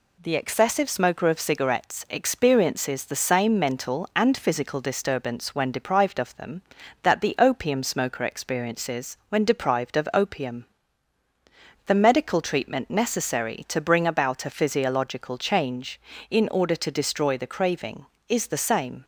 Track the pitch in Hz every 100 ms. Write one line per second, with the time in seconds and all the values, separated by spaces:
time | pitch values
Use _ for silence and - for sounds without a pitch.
0 | _ _ 165 156 - - 226 - 285 -
1 | 180 175 165 160 - 151 135 123 _ -
2 | - - - - 247 254 165 - - 135
3 | - 143 - 180 214 214 143 131 - 131
4 | 190 - 240 262 - 156 139 139 127 -
5 | - 127 120 120 - 143 131 123 - 190
6 | 196 - 123 - - 170 _ - - -
7 | 180 131 208 - 254 254 165 135 131 -
8 | 127 - 120 - - 127 120 117 - 120
9 | - - _ 214 214 233 - 120 123 151
10 | 151 - 202 - 131 120 120 _ _ _
11 | _ _ _ _ _ _ - _ - 202
12 | 220 262 - 170 - 143 - 135 110 180
13 | 240 185 - 123 113 - - 165 151 170
14 | 170 160 135 127 143 - 147 143 131 131
15 | 131 131 - 123 - 196 135 127 127 -
16 | - - - 220 214 185 175 165 - 147
17 | 139 - 147 131 127 - 185 175 110 -
18 | - _ _ 240 - 147 - 214 131 127